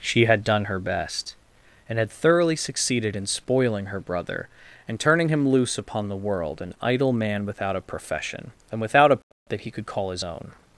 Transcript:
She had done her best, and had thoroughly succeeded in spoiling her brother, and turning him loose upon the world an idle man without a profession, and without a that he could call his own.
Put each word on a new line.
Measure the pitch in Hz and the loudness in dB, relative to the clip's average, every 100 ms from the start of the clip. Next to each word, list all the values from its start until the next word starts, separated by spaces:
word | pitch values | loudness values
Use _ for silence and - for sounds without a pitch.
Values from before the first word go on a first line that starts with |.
She | - 117 | 2 4
had | 113 110 | 6 4
done | 110 107 | 4 0
her | 101 95 | 0 -4
best, | 92 92 80 - - - _ _ _ _ - | -2 -4 -4 -8 -10 -18 _ _ _ _ -6
and | 113 | -2
had | 110 | -2
thoroughly | - 160 170 170 | 2 4 4 4
succeeded | 160 - - - 123 107 | 0 -4 -4 0 0 0
in | 101 98 | -4 -4
spoiling | - - 131 127 104 98 | -6 0 2 2 0 -6
her | 98 | -8
brother, | - 87 - 50 - - - - - | -4 -6 -4 -8 -10 -18 -20 -18 -10
and | 113 | 0
turning | 151 165 165 | 2 4 4
him | 156 139 | 2 4
loose | 131 123 - | 4 2 -4
upon | 101 110 104 | -4 -4 -4
the | 98 | -4
world | 101 95 78 78 | -2 -2 -2 -6
an | 90 - | -10 -4
idle | 120 127 135 | 0 2 2
man | 120 110 104 | 2 0 -2
without | 101 101 98 | -4 -4 -4
a | 95 | -4
profession, | - 80 - 76 - - - - _ | -6 -12 -6 -6 -6 -10 -14 -20 _
and | 113 | -6
without | 110 143 147 | 4 6 6
a | 127 _ _ _ | 4 _ _ _
that | 104 | -8
he | 110 | -6
could | 110 | -10
call | 104 - 95 | -8 -6 -4
his | 92 | -6
own. | 92 82 - - _ | -8 -10 -14 -20 _